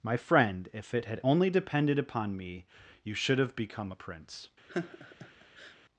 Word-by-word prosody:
"My 115 +2 0
friend, 115 - +4
if 105 +2 -9
it 120 -1 0
had 115 0 -7
only 160 +9 +4
depended 145 -6 +2
upon 110 -8 -3
me, 90 -1 -12 0.4
you 105 0 -8
should 135 +5 +2
have 130 -1 +1
become 105 -3 -6
a 95 - -10
prince." 85 -5 -14
115 Hz, 150 wpm, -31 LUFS, 100-140 Hz, 0.4 s, friend